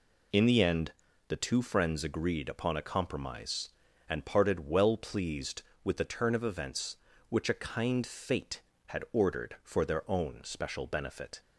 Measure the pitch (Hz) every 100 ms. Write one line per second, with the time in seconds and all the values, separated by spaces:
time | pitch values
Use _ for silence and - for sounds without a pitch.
0 | _ _ _ 101 117 120 90 82 80 -
1 | _ _ _ - - 120 120 104 85 78
2 | 78 78 85 82 67 - 87 76 - 95
3 | 87 73 65 58 - - - _ _ _
4 | - 78 - 104 101 87 71 87 107 113
5 | - 107 87 71 67 - - _ 95 -
6 | - - 117 117 117 90 69 - - -
7 | _ - _ 113 - 110 - - 120 127
8 | 120 - - 123 - - _ _ - -
9 | - 117 92 64 60 - - 92 80 78
10 | - 92 76 60 - - 71 - 65 76
11 | 69 - 62 - _